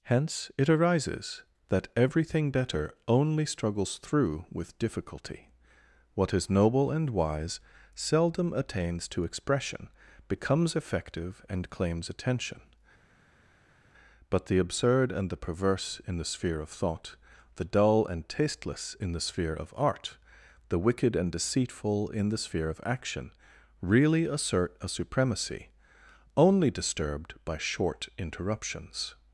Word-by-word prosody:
Hence 140 +5 0
it 135 +2 +3
arises 170 - +3 0.2
that - - +1
everything 150 +4 +3
better 125 - -1
only 150 +6 +4
struggles 105 - -2
through 90 - +1
with - - -9
difficulty; - - -6 0.7
what 95 +1 +1
is 90 -2 +1
noble 110 +8 +5
and 155 -2 0
wise 80 -3 -1 0.3
seldom 170 +2 +2
attains 90 - -3
to 90 - -2
expression, 140 +10 -2 0.4
becomes 165 +4 +1
effective 90 - -5
and 90 -3 -5
claims 85 -2 -3
attention, 125 -2 -3 1.7
but - - +1
the 95 - +3
absurd 120 +9 +4
and 95 -3 -3
the - - -6
perverse 95 +2 -1
in 90 - -4
the 80 - -5
sphere 80 -3 -2
of 75 - -9
thought, 80 +1 -5 0.4
the - - -5
dull 110 +1 +5
and 85 -3 -7
tasteless 150 0 -3
in 90 -4 -5
the 85 - -4
sphere 80 -4 -2
of - - -10
art, - - 0 0.5
the - - +1
wicked 120 +4 +3
and 90 -1 +1
deceitful 105 +1 0
in 105 -2 -1
the 110 +1 -1
sphere 80 -5 -2
of 80 - -6
action, - - -4 0.5
really 150 - +5
assert 105 - 0
a - - -6
supremacy, 130 -7 -1 0.7
only 170 -1 +8
disturbed 75 -5 -3
by - - -4
short - - -2
interruptions. 90 +6 -5
110 Hz, 130 wpm, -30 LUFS, 90-140 Hz, 1.7 s, only